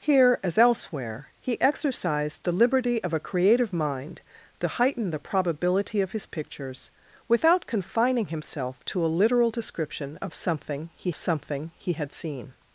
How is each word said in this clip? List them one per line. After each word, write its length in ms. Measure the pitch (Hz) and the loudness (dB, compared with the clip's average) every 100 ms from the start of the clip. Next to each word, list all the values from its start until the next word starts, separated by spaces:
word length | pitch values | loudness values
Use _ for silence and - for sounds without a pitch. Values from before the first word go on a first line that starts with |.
Here, 360 | - 277 254 240 | 4 6 6 4
as 160 | 185 214 | 0 4
elsewhere, 680 | 247 233 - 143 117 113 139 _ | 4 4 -4 -4 -4 -6 -10 _
he 220 | - 247 | -4 2
exercised 800 | 262 285 285 - 175 147 151 - | 2 2 -4 -2 -2 0 -2 -2
the 80 | - | -2
liberty 520 | 175 233 262 240 240 | 2 2 2 0 -2
of 100 | 175 | -2
a 60 | - | -4
creative 520 | - 180 185 240 226 | -2 2 4 4 2
mind 500 | 170 151 131 147 - _ - - _ | 0 -2 -2 -8 -12 _ -20 -20 _
to 80 | 160 | -4
heighten 440 | - 254 - 202 | 2 0 2 -4
the 80 | 151 | -4
probability 840 | - 196 180 151 180 185 202 214 | -2 0 0 0 0 0 0 -2
of 120 | 190 | -2
his 140 | 214 - | -4 -6
pictures 640 | - 147 - 135 131 - _ _ - _ | -8 -8 -8 -8 -8 -10 _ _ -20 _
without 380 | 233 320 359 - | 4 4 2 0
confining 640 | 214 180 - 247 254 165 | -4 -2 0 2 0 -2
himself 540 | 156 - - 127 131 - | -4 -6 -6 -6 -6 -6
to 180 | 185 | -2
a 40 | 165 | 0
literal 420 | 165 220 240 233 | 2 2 4 2
description 680 | 233 - - 151 - 139 156 | 0 -6 -4 -6 -4 -8 -6
of 120 | 185 | -10
something 540 | - 190 156 - 143 165 _ | -4 -2 -2 -4 -6 -8 _
he 140 | 180 | -6
something 540 | - - 156 - 143 160 _ | -4 -2 -2 -2 -6 -6 _
he 140 | - | -4
had 220 | 160 143 | -4 -4
seen. 420 | - 160 139 113 - _ | -6 -6 -8 -10 -16 _